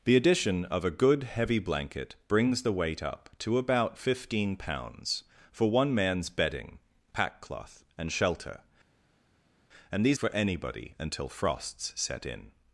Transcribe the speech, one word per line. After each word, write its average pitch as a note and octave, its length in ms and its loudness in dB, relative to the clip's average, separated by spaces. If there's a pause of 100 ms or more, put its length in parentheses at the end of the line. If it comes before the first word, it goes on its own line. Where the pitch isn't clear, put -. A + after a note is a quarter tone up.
The A#2+ 120 6
addition B2 500 4
of F2 180 -2
a F2+ 80 2
good, C3+ 320 4
heavy A#2 360 0
blanket C#2+ 560 -4 (120)
brings A#2+ 360 4
the A#2 80 2
weight E2 320 -2
up - 260 -8 (100)
to A#2 200 0
about B2+ 400 0
fifteen G#2+ 560 -2
pounds, - 680 -6 (280)
for A2+ 180 2
one C3 240 4
man's F#2 340 2
bedding, D2+ 520 -4 (340)
pack - 260 -4
cloth, - 460 -14 (140)
and E2 120 -4
shelter, - 500 -2 (1300)
and G2+ 120 0
these C#3 160 4
for - 180 -2
anybody F2 680 -2
until D2 300 -4
frosts - 680 -4
set - 300 -6
in. A1 300 -10 (180)